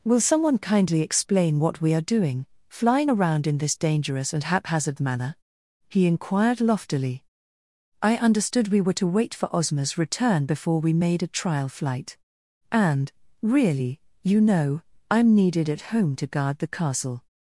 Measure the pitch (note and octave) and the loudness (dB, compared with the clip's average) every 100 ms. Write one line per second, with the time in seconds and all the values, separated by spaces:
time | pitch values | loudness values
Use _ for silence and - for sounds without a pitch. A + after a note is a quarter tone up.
0 | A3 A#3+ - D#4 D#4+ B3+ - G#3 F3+ E3 | 2 0 2 2 2 0 2 2 2 0
1 | D#3 - - F#3+ E3+ D3 D#3+ - D#3+ D#3+ | 0 -4 0 2 2 2 0 0 0 0
2 | D#3+ A3+ D#3 B2+ C3+ - _ - A#3 C4 | 0 0 0 -2 -8 -18 _ -2 0 2
3 | D4 A3 F3 D#3 D3 D3 D3 - D#3+ D3+ | 2 2 2 0 0 -2 -2 -2 0 0
4 | D3 C3+ C3+ D#3 D3+ F#3 - D#3+ D3 C#3 | -2 -4 -4 -4 -2 -2 0 -2 -2 -4
5 | C#3 B2 B2 - _ _ _ _ _ G3 | -4 -4 -6 -10 _ _ _ _ _ 0
6 | F3+ E3+ - F#3+ A3+ B3 A#3 G#3+ - C#3+ | 2 0 -2 0 0 2 0 0 -2 -4
7 | C3 B2+ _ _ _ _ _ _ _ _ | -4 -6 _ _ _ _ _ _ _ _
8 | G#3 A#3 A#3 G#3+ - B3 G3+ G3+ F#3 F3+ | 0 2 2 2 0 -2 2 2 2 0
9 | F3+ F#3+ A#3 - - F3 D#3+ D3 C#3 - | 0 0 -2 -4 -4 -2 -2 -2 -2 -4
10 | D#3+ - A#3+ E3+ C#3 D3+ - E3 D#3+ E3 | -4 0 0 0 0 -2 -2 0 0 2
11 | F3 F3 F3+ - F#3+ C#3+ C3+ - C#3+ B2+ | 0 0 -4 -4 -4 -4 -4 -6 -6 -6
12 | - - _ _ _ _ _ A#3 F#3 C#3 | -10 -20 _ _ _ _ _ 0 2 2
13 | C#3 _ - _ A3 C#4 A3+ C3+ B2+ C3+ | -2 _ -20 _ 0 2 2 0 -4 -6
14 | _ _ F#3 G#3 G#3+ F#3 C#3+ D3 _ - | _ _ 0 4 4 4 0 -2 _ -20
15 | _ A3 A#3 G#3+ F#3 E3 D3+ D3+ - A3+ | _ 2 6 6 4 2 -2 -4 -4 0
16 | E3+ C3 C#3+ D3+ C#3 C#3+ E3 - D#3+ C3 | 0 -2 -4 -2 -2 -4 -8 -4 -4 -2
17 | C3 B2 _ _ | -6 -10 _ _